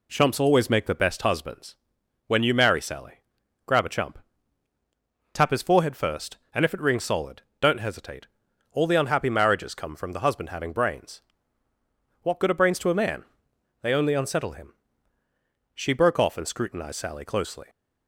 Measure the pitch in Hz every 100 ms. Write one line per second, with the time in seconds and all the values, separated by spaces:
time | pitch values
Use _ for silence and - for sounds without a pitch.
0 | _ - 139 - 139 139 113 110 - 92
1 | 92 - 113 85 - - - _ _ _
2 | _ _ _ 110 117 123 123 82 - 71
3 | 62 - _ _ _ _ - 127 90 -
4 | 82 - _ _ _ _ _ _ _ _
5 | _ _ _ - 151 131 - 180 160 135
6 | 82 76 - - _ 120 160 196 147 120
7 | - 95 71 67 _ _ 143 123 110 -
8 | - 67 - _ _ _ _ 135 165 170
9 | 139 143 135 113 107 98 - - 82 76
10 | 90 90 139 - 82 85 85 85 120 73
11 | - - _ _ _ _ _ _ _ _
12 | _ _ 175 175 190 175 185 180 180 175
13 | 214 - - _ _ _ _ _ 117 139
14 | 147 143 135 170 127 - 73 _ _ _
15 | _ _ _ _ _ _ _ - - 131
16 | 170 165 101 - - - 117 90 76 -
17 | 90 73 73 107 85 - - _ _ _